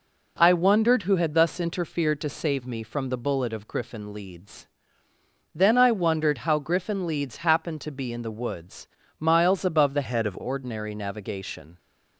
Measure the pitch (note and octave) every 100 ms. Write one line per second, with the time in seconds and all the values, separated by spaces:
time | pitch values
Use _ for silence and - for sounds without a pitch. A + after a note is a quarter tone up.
0 | _ _ _ - E3+ F3 F3+ G#3 A3 B3
1 | F3 F3+ E3 D3+ E3 - E3+ F#3 E3+ -
2 | D#3 D3+ D3 - D#3 C#3 B2 A2+ A2 D3
3 | C3+ B2 B2+ C#3 B2 A2 G#2 C3+ A2+ A2
4 | G#2 G#2 G2 F2 G2+ - - _ _ _
5 | _ _ _ _ _ D3+ F#3+ B3 B3 G#3
6 | E3+ D#3+ D3+ C#3 E3 D3+ C#3 F3+ - G3
7 | F3 D3+ C#3 - E3+ D#3+ - D#3 D#3 C3+
8 | B2+ A#2 A2+ G#2+ A#2 F2+ F2 - - _
9 | _ _ D#3+ E3 F3 F#3+ F#3 D#3 C#3+ C#3+
10 | B2 A#2+ G#2+ F2+ G#2 C3+ B2+ A2 G#2+ G#2
11 | G2+ G#2 G2+ G2 F#2 - D2+ F2+ _ _
12 | _